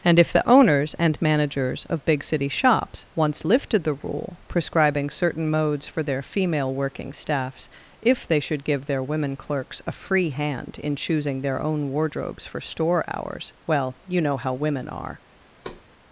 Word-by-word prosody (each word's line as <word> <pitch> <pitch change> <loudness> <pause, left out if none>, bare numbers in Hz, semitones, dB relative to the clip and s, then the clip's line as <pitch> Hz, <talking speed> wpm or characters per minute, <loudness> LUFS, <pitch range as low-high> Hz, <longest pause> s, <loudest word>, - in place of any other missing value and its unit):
And 170 -1 +6
if 170 - +7
the - - +4
owners 180 - +7
and 165 -3 +2
managers 150 -4 +1
of 165 -5 -3
big 150 -3 +2
city 140 -3 -1
shops 255 - +2
once 155 -1 0
lifted 215 - +3
the 155 - 0
rule 150 +5 -8
prescribing 150 -4 +2
certain 160 0 0
modes 150 -2 +1
for 160 - -3
their 140 -3 -2
female 150 -6 -1
working 135 0 -4
staffs 135 -3 -3 0.3
if 250 +2 +3
they 155 -3 +3
should 145 -1 -3
give 140 -2 -1
their 135 -3 -1
women 145 -1 -2
clerks 140 -1 -5
a - - -3
free 190 -4 0
hand 145 -2 -5
in 145 -1 -2
choosing 145 -3 -1
their 135 -2 -2
own 150 -2 -1
wardrobes 155 +2 -3
for - - -8
store 165 +1 +1
hours - - -6 0.2
well, 135 -5 0
you 180 -1 +1
know 140 -3 0
how 130 0 -3
women 145 -1 -2
are! - - -9
150 Hz, 170 wpm, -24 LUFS, 140-160 Hz, 0.3 s, if